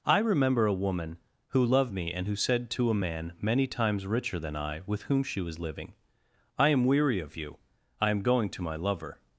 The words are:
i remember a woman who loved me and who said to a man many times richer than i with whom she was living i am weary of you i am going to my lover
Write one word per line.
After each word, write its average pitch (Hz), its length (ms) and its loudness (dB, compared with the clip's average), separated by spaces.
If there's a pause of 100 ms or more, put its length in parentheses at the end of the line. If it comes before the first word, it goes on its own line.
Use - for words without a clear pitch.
i 151 120 4
remember 135 480 4
a 98 160 2
woman 87 380 -2 (300)
who 131 140 4
loved 127 300 2
me 87 220 -2
and 92 160 -2
who 101 100 -2
said 123 320 0
to 120 220 0
a 107 100 2
man 82 320 -2 (100)
many 120 240 2
times 104 400 -2
richer 98 360 -2
than 76 160 -4
i 76 280 -4
with 101 180 -2
whom 139 200 0
she - 160 -4
was 85 180 -4
living 82 360 -8 (680)
i 143 80 4
am 139 160 4
weary 135 380 2
of 76 160 -10
you 76 220 -10 (420)
i 107 80 2
am 104 120 0
going 117 280 2
to - 120 -8
my 80 140 -2
lover 82 440 -4 (200)